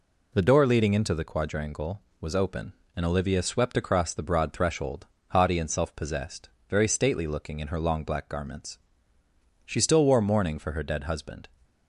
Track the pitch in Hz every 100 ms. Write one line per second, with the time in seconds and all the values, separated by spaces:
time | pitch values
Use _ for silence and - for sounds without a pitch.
0 | _ _ _ 104 92 143 135 120 107 104
1 | 107 82 82 80 78 78 76 73 78 101
2 | _ _ 82 95 95 62 57 - _ -
3 | 85 92 92 95 - - 123 127 - 95
4 | 85 - 80 85 78 - 87 - 67 69
5 | - _ _ 92 92 87 80 - 82 -
6 | 76 76 65 - - _ _ 98 110 -
7 | 131 120 78 73 - 76 76 82 80 80
8 | 76 73 - 73 71 71 - - _ _
9 | _ _ _ _ _ _ - 123 - 160
10 | 139 127 101 107 87 76 - 76 76 76
11 | 73 80 - - - _ _ _